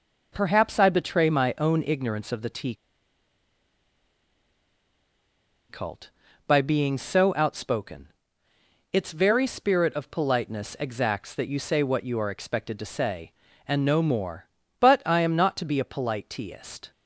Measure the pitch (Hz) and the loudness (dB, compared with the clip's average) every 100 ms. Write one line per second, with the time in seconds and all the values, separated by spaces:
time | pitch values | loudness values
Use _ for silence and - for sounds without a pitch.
0 | _ _ _ - 196 208 220 - 196 175 | _ _ _ -4 2 4 4 4 4 4
1 | - 175 160 151 127 - 156 160 156 147 | 0 2 4 4 0 0 0 2 0 -2
2 | 123 107 - 113 113 - 135 120 _ _ | -2 -4 -4 -6 -6 -6 -8 -8 _ _
3 | _ _ _ _ _ _ _ _ _ _ | _ _ _ _ _ _ _ _ _ _
4 | _ _ _ _ _ _ _ _ _ _ | _ _ _ _ _ _ _ _ _ _
5 | _ _ _ _ _ _ _ - 87 73 | _ _ _ _ _ _ _ -10 -10 -10
6 | - _ _ _ - 143 139 151 143 135 | -20 _ _ _ 2 2 4 0 2 -2
7 | - 185 190 151 156 - - 113 - 71 | 0 2 2 2 -2 -2 -2 -2 -2 -16
8 | 69 _ _ _ _ _ _ _ _ 190 | -18 _ _ _ _ _ _ _ _ -4
9 | - 156 196 240 262 - - 180 165 151 | -4 0 2 2 0 -2 0 2 2 -2
10 | - - 143 123 113 107 104 - 143 117 | -8 -4 0 0 0 -8 -8 -8 -8 -2
11 | 120 101 - - 127 139 - 151 139 131 | -2 -2 -6 -8 -4 -4 -2 0 0 -2
12 | 127 117 104 98 - 113 - 104 107 - | -2 -2 -4 -6 -6 -6 -6 -10 -8 -4
13 | 120 90 82 _ _ _ - 143 139 151 | -4 -4 -12 _ _ _ -4 0 2 2
14 | 160 117 92 82 _ _ _ _ 247 277 | 2 0 -2 -8 _ _ _ _ 6 6
15 | - 170 165 165 185 - 160 143 127 - | 4 2 2 2 0 0 -4 -2 -2 -4
16 | 120 107 - - 98 - - - - _ | -2 -4 -6 -10 -10 -12 -16 -18 -18 _